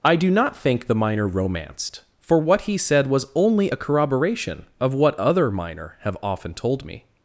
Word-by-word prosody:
I 165 - +6
do 185 +2 +2
not 230 +7 +2
think 125 -3 -1
the 115 - +2
miner 110 -1 0
romanced, 90 -6 -5 0.2
for 165 - +3
what 185 +6 +3
he 200 0 -3
said 150 -7 +3
was 135 0 0
only 200 +2 +3
a - - -2
corroboration 150 - -1
of 130 +1 0
what 145 +1 +3
other 170 -8 +3
miner 85 -5 -8
have - - -5
often 90 -4 -6
told 130 +7 -3
me. - - -15
135 Hz, 190 wpm, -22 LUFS, 105-170 Hz, 0.2 s, I